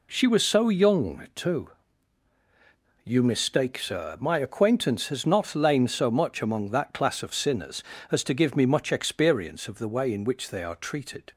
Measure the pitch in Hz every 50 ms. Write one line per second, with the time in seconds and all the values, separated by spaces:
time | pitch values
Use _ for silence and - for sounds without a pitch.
0 | _ _ - - - 247 226 - - - - 208 226 226 202 175 196 202 202 175
1 | 113 82 69 - - - _ - - 170 175 131 - - - _ _ _ _ _
2 | _ _ _ _ _ _ _ _ _ _ _ _ _ _ _ _ _ _ _ _
3 | _ 104 120 127 123 123 110 - - - - 143 131 127 131 - - - 104 90
4 | 80 78 80 85 123 151 170 151 135 - - - 202 214 247 - - 147 120 98
5 | - - 143 123 - 156 180 214 185 - - 151 151 151 147 131 123 117 - -
6 | 143 120 113 139 170 139 - - 117 110 110 107 104 98 107 135 147 - - -
7 | 143 131 - - 117 101 - - - 147 135 101 78 67 - - - - - -
8 | - - 160 139 - - 143 123 165 143 - 151 131 127 143 147 - - 160 -
9 | - - - - 151 165 151 107 85 76 76 - - - 101 - 117 107 110 127
10 | 135 127 104 101 101 120 123 - - - - 95 87 85 85 _ - - - 151
11 | 135 - - - _ - _